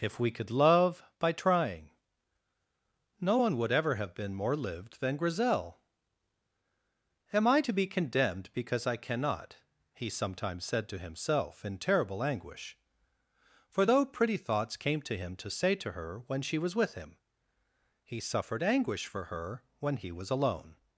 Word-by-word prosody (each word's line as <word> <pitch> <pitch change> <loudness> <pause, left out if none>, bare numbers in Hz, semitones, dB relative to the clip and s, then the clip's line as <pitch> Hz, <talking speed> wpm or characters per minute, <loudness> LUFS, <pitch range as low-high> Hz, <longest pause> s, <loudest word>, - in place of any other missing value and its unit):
If 110 - -4
we 120 -1 +2
could 115 -2 -7
love 170 +8 +6 0.2
by 165 0 +4
trying, 160 - +1 1.3
no 200 +6 +3
one 240 - +4
would 115 0 0
ever 155 -2 +3
have 100 -5 -6
been 100 -2 -6
more 100 +9 0
lived 115 - -7
than 130 +2 0
Grizel. 170 +10 0 1.6
"Am 210 +3 +5
I 280 +4 +8
to 265 -6 0
be 195 -2 +2
condemned 130 - 0
because 120 0 -3
I 120 -2 0
cannot?" 125 +4 -3 0.4
he - - -6
sometimes 95 -2 -4
said 115 -2 -2
to 100 - -7
himself 90 - -2
in 100 -2 -6
terrible 125 - +1
anguish; - - -5 0.9
for 195 0 +3
though 255 +6 +6
pretty 230 -5 +1
thoughts 110 - -1
came 150 +2 0
to 115 -7 -4
him 90 0 -8
to 100 +1 -8
say 185 - +3
to 105 - -6
her 85 +5 -9
when 135 +2 -4
she 155 +3 -1
was 175 +4 -2
with 230 - +2
him, - - -13 0.9
he - - -8
suffered - - -2
anguish 265 -2 +2
for 100 -4 -7
her 85 +10 -8 0.2
when 145 -2 -2
he 90 -6 -9
was 95 +5 -9
alone. 130 - 0
125 Hz, 165 wpm, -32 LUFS, -, 1.6 s, I